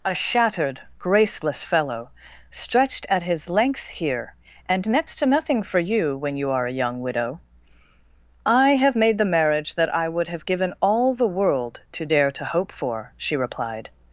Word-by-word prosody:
'A 190 Hz, -, -1 dB
shattered 195 Hz, -, +1 dB, 0.2 s
graceless 190 Hz, -6 st, +3 dB
fellow, 135 Hz, -9 st, -1 dB, 0.4 s
stretched 260 Hz, +2 st, +1 dB
at 195 Hz, -2 st, +2 dB
his 170 Hz, -1 st, -3 dB
length 240 Hz, +8 st, +1 dB
here, 135 Hz, -8 st, -4 dB, 0.3 s
and 185 Hz, +3 st, 0 dB
next 300 Hz, +7 st, 0 dB
to 290 Hz, -, +1 dB
nothing 285 Hz, -3 st, +2 dB
for 190 Hz, -2 st, 0 dB
you 170 Hz, -6 st, 0 dB
when 140 Hz, 0 st, -4 dB
you 140 Hz, -1 st, -3 dB
are 130 Hz, -2 st, 0 dB
a 125 Hz, -, -4 dB
young 125 Hz, -1 st, -3 dB
widow.' 120 Hz, -2 st, -3 dB, 1.0 s
'I 255 Hz, +5 st, +5 dB
have 270 Hz, 0 st, +3 dB
made 225 Hz, -1 st, +3 dB
the 195 Hz, -5 st, +2 dB
marriage 155 Hz, -1 st, +1 dB
that 165 Hz, -1 st, +1 dB
I 165 Hz, 0 st, 0 dB
would 170 Hz, +1 st, -2 dB
have 170 Hz, -1 st, -8 dB
given 185 Hz, 0 st, 0 dB
all 235 Hz, +6 st, +3 dB
the 245 Hz, -2 st, +1 dB
world 140 Hz, -11 st, -1 dB
to 160 Hz, -, -4 dB
dare 145 Hz, -3 st, +3 dB
to 140 Hz, -, -8 dB
hope 175 Hz, +3 st, -2 dB
for,' 115 Hz, -1 st, -6 dB
she 150 Hz, -, -1 dB
replied. 115 Hz, -4 st, -5 dB
170 Hz, 175 wpm, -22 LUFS, 140-220 Hz, 1.0 s, I